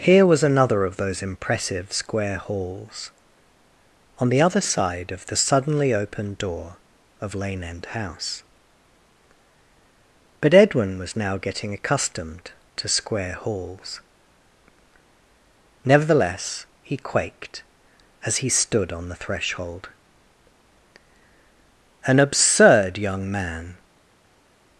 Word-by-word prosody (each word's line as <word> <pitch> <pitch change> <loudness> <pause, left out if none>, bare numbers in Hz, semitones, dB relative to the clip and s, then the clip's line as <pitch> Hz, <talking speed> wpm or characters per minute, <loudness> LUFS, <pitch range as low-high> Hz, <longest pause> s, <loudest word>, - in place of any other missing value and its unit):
Here 190 +2 +8
was 160 -4 +5
another 130 -9 +3
of 95 +1 -4
those 95 -2 -4
impressive 95 0 -5
square 105 -3 -3
halls, 100 +3 -9 1.1
on 125 - 0
the 130 +4 +3
other 180 +5 +4
side 90 - -2
of 95 - -12
the - - -7
suddenly 140 -1 +2
opened 100 -1 -5
door - - -8 0.4
of 105 -2 -9
Lane 95 -1 -7
End 85 +1 -12
House. 110 -4 -7 2.0
But 150 +3 +3
Edwin 125 - +6
was 95 +4 -9
now 95 -3 -3
getting 100 +2 -7
accustomed 85 -3 -4 0.3
to - - -5
square 95 -5 -1
halls. 95 -4 -9 1.8
Nevertheless 145 - +2 0.2
he - - -7
quaked - - -6 0.6
as - - +1
he - - -3
stood - - +1
on 85 +1 -11
the 90 - -13
threshold. 85 0 -6 2.2
An 130 +1 +5
absurd 140 - +7
young 95 -2 -5
man! 90 -2 -7
100 Hz, 105 wpm, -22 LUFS, 90-130 Hz, 2.2 s, Here